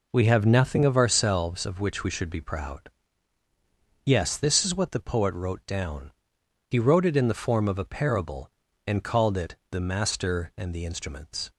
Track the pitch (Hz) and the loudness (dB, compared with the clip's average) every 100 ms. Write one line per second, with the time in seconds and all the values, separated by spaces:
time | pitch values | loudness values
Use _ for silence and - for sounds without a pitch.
0 | _ 123 110 117 107 120 131 156 143 131 | _ 2 6 6 6 6 4 4 4 4
1 | 120 - 110 92 85 87 104 92 101 - | 4 2 2 0 -2 -4 -8 -4 -4 -2
2 | 95 - 85 82 - 78 69 69 - _ | -6 -4 -6 -6 -8 -8 -8 -12 -16 _
3 | _ _ _ _ _ _ _ _ _ _ | _ _ _ _ _ _ _ _ _ _
4 | - 123 - - 147 - 196 180 180 131 | 2 2 2 -2 0 0 0 -2 -2 -4
5 | - 117 98 87 92 92 - 98 90 73 | -2 0 0 -2 -6 -6 -6 -6 -4 -8
6 | 71 _ _ _ _ _ _ 123 117 170 | -12 _ _ _ _ _ _ 2 4 4
7 | 180 139 123 - - 113 104 95 95 - | 4 2 0 0 0 0 2 -2 -6 -4
8 | 147 110 80 67 64 _ _ _ - 104 | -2 -2 -4 -10 -12 _ _ _ -4 -4
9 | - 120 110 95 82 - _ 92 90 95 | 0 2 2 0 -4 -10 _ -4 -2 -2
10 | 107 - 92 87 85 - 92 85 85 85 | -2 -2 -2 -2 -4 -8 -8 -6 -6 -8
11 | - 71 76 - - | -10 -12 -12 -12 -10